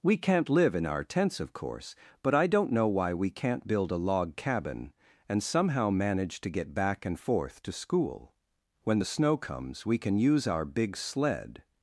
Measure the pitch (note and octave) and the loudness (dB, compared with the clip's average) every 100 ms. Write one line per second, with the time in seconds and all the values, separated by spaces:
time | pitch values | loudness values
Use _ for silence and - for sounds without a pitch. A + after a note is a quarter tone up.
0 | F3 G#3+ - F#3 D#3 D3 D#3 E2+ D#2+ D2 | 4 2 4 2 4 4 4 2 0 -2
1 | D2+ F3+ G3 - D2+ - B1+ A1+ - - | -2 0 0 -2 -8 -6 -8 -8 -14 -20
2 | - _ C3+ C#3+ F3 G#3 G3 A#2 A2 F#2+ | -20 _ 2 2 4 2 2 2 4 2
3 | F2+ F2 F#2+ - B2+ B2 G2+ G#2+ F#2 F2 | 0 0 -2 0 -2 -2 0 0 0 0
4 | F#2 F#2+ E2+ - C#3+ B2 D2+ B1 B1 _ | 0 0 0 -4 -4 -2 -4 -8 -10 _
5 | _ _ - G#2 - E3 F#3 C3+ G#2+ G2 | _ _ -2 -2 2 0 2 2 2 2
6 | G2+ F#2+ F#2 - G2 F#2 D#2 D2 G2 G2 | 2 0 -2 -6 -6 -4 -4 -2 -2 -2
7 | F#2+ E2+ - A2 C2+ - - - - F3+ | -4 -4 0 0 -2 -8 -12 -10 -2 0
8 | A2+ A1 A#1 _ _ _ _ _ - G#2+ | 0 -6 -16 _ _ _ _ _ 0 2
9 | F#2 - D3+ D3+ - C2 C2 C2+ G#2 A#2 | 0 0 2 2 -2 -8 -8 -8 -2 0
10 | G#2 G2+ B2+ D3+ A#2+ D#2+ D2+ C#2+ A2 - | 2 2 4 2 0 -2 -2 -2 -4 -4
11 | - C3+ D3 D#2 A#1 A#1 _ _ | -8 -2 -2 -2 -8 -18 _ _